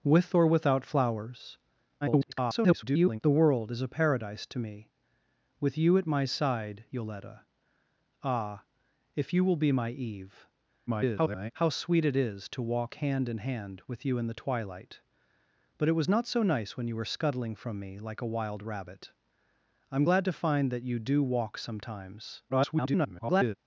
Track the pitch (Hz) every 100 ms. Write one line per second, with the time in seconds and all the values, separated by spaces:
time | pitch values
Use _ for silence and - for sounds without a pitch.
0 | 143 160 - 175 165 160 156 135 - 147
1 | 123 110 110 123 - - _ _ _ _
2 | 143 139 - - 123 165 202 - 113 151
3 | 180 110 151 147 160 127 110 117 127 -
4 | 160 127 107 104 - 131 110 104 - _
5 | _ _ _ _ _ _ 143 156 160 185
6 | 165 143 135 - 143 120 107 104 - 127
7 | 110 101 104 104 _ _ _ _ _ _
8 | _ _ 139 123 104 104 _ _ _ _
9 | _ - 139 180 185 165 147 131 117 131
10 | 120 101 95 - _ _ _ _ - 110
11 | 123 104 160 190 104 - 165 - - 170
12 | 156 131 120 98 - - 117 120 120 -
13 | 143 135 120 113 120 120 101 95 - 120
14 | 139 123 117 110 - 120 104 92 - -
15 | _ _ _ _ _ _ _ _ 151 165
16 | 147 214 233 240 208 131 104 - 120 113
17 | 113 - 151 127 117 107 123 101 98 98
18 | 110 107 117 113 107 104 107 104 90 95
19 | - _ _ _ _ _ _ _ _ 139
20 | 151 185 185 - 165 147 135 123 127 120
21 | 113 143 135 123 110 - - 110 117 104
22 | 95 101 - - _ 131 135 156 - 175
23 | 135 90 143 185 120 101